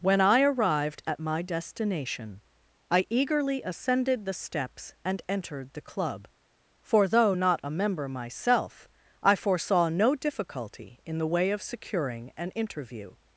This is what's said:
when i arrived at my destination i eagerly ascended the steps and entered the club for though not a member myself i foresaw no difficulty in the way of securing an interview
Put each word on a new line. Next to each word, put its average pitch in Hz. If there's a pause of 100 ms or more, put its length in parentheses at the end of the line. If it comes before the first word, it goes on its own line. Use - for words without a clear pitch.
when 190
i 202
arrived 190
at 156
my 160
destination 165 (480)
i 185
eagerly 269
ascended 247
the 190
steps - (100)
and 190
entered 156
the 151
club 120 (540)
for 208
though 214
not 185
a 143
member 160
myself 131 (360)
i 202
foresaw 180
no 196
difficulty 123
in 165
the 160
way 175
of 202
securing 131
an 175
interview 123 (200)